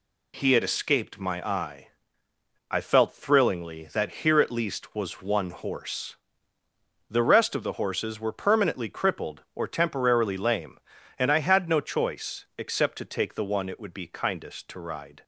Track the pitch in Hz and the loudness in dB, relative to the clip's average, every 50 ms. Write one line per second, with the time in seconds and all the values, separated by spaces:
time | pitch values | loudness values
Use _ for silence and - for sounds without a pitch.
0 | _ _ _ _ _ _ - - 139 135 127 120 117 113 - - - - 147 127 | _ _ _ _ _ _ -8 0 2 4 4 4 4 2 -4 -4 0 0 0 0
1 | 107 - - 104 98 92 90 87 - 107 101 92 82 76 71 69 - - _ _ | 0 -6 -10 -6 -4 -4 -4 -4 -4 -2 -2 -2 -4 -6 -10 -16 -20 -20 _ _
2 | _ _ _ _ _ _ _ _ _ _ _ _ _ _ - 90 - - - 135 | _ _ _ _ _ _ _ _ _ _ _ _ _ _ -4 -4 0 4 6 6
3 | 120 - - - - - 143 139 131 110 95 87 85 82 82 80 80 80 - 113 | 6 4 0 -16 0 4 6 6 6 4 2 -2 -6 -8 -10 -10 -12 -4 -2 -2
4 | 107 98 - - - 160 156 151 135 - 120 120 117 101 - - - - _ 110 | -2 -2 -4 -2 0 4 4 4 4 4 0 -2 -2 -2 -4 -8 -12 -8 _ -4
5 | 98 87 - - 92 98 104 104 95 90 87 - - 101 90 76 - - - - | -4 -4 -6 -10 -4 0 0 0 0 -2 -8 -8 -8 -6 -6 -6 -8 -10 -10 -10
6 | - - - _ _ _ _ _ _ _ _ _ _ _ _ _ _ _ _ _ | -10 -12 -14 _ _ _ _ _ _ _ _ _ _ _ _ _ _ _ _ _
7 | _ _ 107 120 117 127 185 226 220 - - 127 98 104 92 - 107 98 95 - | _ _ 0 0 4 6 6 6 6 2 -4 -4 -4 -4 -4 -2 -2 -2 -2 -4
8 | - 110 110 104 110 110 107 - - 208 220 226 202 160 - - 120 104 - - | -6 -6 -6 -4 -6 -6 -6 -2 2 2 2 4 2 0 0 -2 -6 -8 -6 0
9 | - 190 185 - 90 80 76 - _ _ _ - 113 - - - 170 160 - 135 | 0 0 0 0 -6 -6 -6 -10 _ _ _ -6 -6 -4 0 -2 -2 -2 0 0
10 | 127 123 120 120 113 104 95 95 101 117 117 90 80 69 - _ _ _ - - | 2 4 4 4 2 0 -2 0 0 0 0 0 -4 -10 -18 _ _ _ -20 -20
11 | - - - - 131 127 147 156 135 170 190 190 185 165 165 151 139 - - 156 | -20 -20 -4 -2 2 2 2 2 4 4 4 4 4 2 0 0 0 0 -2 0
12 | 127 90 78 - - - - - - _ _ - 110 - - - - - - - | 0 0 -2 -6 -10 -10 -10 -12 -16 _ _ -10 -8 -6 0 0 0 0 0 -8
13 | 120 _ - 123 107 95 - - 104 98 104 98 95 95 92 - 113 95 - 101 | -12 _ -2 -2 -2 -2 -2 -6 -2 0 0 -2 -2 -2 -6 -8 -10 -10 -8 -10
14 | 90 - - - - 110 98 82 76 73 - - - - - 92 85 85 80 73 | -10 -10 -6 -4 -2 -2 -2 -4 -8 -12 -14 -14 -16 -14 -12 -10 -8 -8 -8 -8
15 | 71 71 71 - - | -10 -14 -18 -20 -20